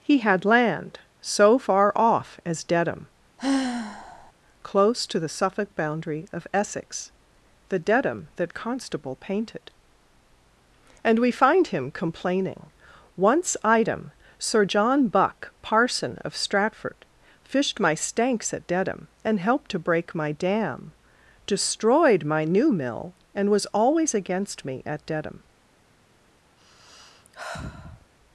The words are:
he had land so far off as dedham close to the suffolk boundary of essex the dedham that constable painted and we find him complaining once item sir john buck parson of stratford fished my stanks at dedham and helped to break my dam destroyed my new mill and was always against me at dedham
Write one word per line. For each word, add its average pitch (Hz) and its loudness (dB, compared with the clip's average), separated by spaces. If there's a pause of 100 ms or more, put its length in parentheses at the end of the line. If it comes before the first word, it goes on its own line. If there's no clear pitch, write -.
he 294 4
had 196 2
land 196 2 (220)
so 214 4
far 202 4
off 220 0
as 165 -4
dedham 170 -2 (1500)
close 202 2
to - -4
the 160 -4
suffolk 202 -4
boundary 156 -4
of 170 -12
essex - -4 (580)
the 190 -2
dedham 208 0
that 170 -6
constable 160 -8
painted - -8 (1300)
and 226 4
we 247 4
find 302 4
him 135 -4
complaining 180 -4 (420)
once 233 2
item 214 0 (280)
sir 214 2
john 233 2
buck - 0
parson 220 0
of 151 -6
stratford - -4 (380)
fished - -2
my 170 2
stanks 226 -2
at - -10
dedham 180 -4 (140)
and 220 0
helped 233 -2
to 185 -4
break 170 -2
my 151 -2
dam 180 -4 (500)
destroyed 214 2
my 156 0
new 208 2
mill 139 -4 (220)
and 202 0
was 202 0
always 294 2
against 190 -4
me 131 -8
at 147 -8
dedham - -8 (3000)